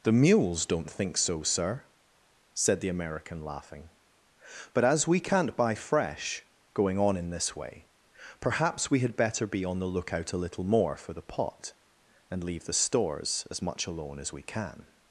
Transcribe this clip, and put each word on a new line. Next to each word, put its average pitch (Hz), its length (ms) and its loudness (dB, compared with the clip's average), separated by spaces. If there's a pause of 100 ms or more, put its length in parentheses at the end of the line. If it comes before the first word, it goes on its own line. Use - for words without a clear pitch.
"The 110 80 4
mules 120 540 6
don't 82 240 -2
think 95 260 -4
so, 80 280 0
sir," 92 400 -2 (720)
said 98 260 2
the 98 80 -2
American, 82 560 -6
laughing; 73 440 -12 (840)
"but 120 100 6
as 147 240 4
we 175 120 4
can't 180 360 2
buy 117 200 2
fresh, - 680 -2 (300)
going 95 240 2
on 101 180 4
in 87 140 -4
this 85 260 -4
way, - 340 -12 (500)
perhaps - 500 0
we 135 120 4
had 123 140 0
better 117 300 2
be 101 180 -2
on 92 140 -2
the 92 80 0
lookout 87 480 -2
a 90 80 0
little 87 220 -4
more 95 340 2
for - 160 -12
the 80 80 -12
pot, - 520 -6 (580)
and 92 120 -4
leave 87 220 -6
the - 160 0
stores - 680 0
as - 100 -8
much - 240 -4
alone 78 320 -8
as 71 160 -8
we 69 80 -12
can." - 460 -8 (240)